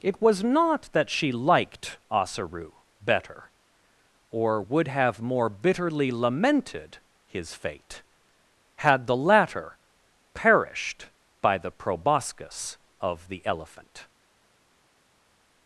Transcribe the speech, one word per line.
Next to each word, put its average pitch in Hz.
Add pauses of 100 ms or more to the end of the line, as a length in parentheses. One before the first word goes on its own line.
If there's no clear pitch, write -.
It 185
was 208
not 302
that 156
she 147
liked 127 (100)
Ossaroo 90 (280)
better, - (800)
or 110
would 139
have 131
more 120
bitterly 151
lamented 123 (280)
his 85
fate, - (760)
had 135
the 123
latter 143 (560)
perished - (320)
by 101
the 90
proboscis - (220)
of 90
the 95
elephant. 80 (1600)